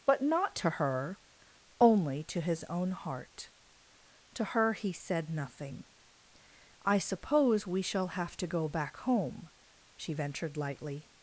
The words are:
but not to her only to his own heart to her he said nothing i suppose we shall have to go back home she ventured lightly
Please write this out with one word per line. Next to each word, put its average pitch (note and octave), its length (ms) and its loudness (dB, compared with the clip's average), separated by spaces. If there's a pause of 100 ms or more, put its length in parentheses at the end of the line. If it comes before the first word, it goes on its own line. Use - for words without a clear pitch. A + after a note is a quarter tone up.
but - 160 4
not E4 360 0
to E3 140 2
her C#3 480 -2 (600)
only F3 460 6
to - 160 -4
his E3 240 -2
own F3+ 260 -4
heart - 580 -10 (840)
to - 80 -2
her A3 300 2
he G3 180 -2
said E3 380 -4
nothing C#3+ 540 -6 (1000)
i G3+ 140 4
suppose A#3 720 2
we F#3 160 0
shall F#3 240 0
have - 300 -6
to F3+ 100 -4
go D#3+ 200 0
back D3 300 -4
home F#3+ 540 -2 (440)
she - 200 -6
ventured C#3+ 420 -4
lightly C#3+ 560 -6 (120)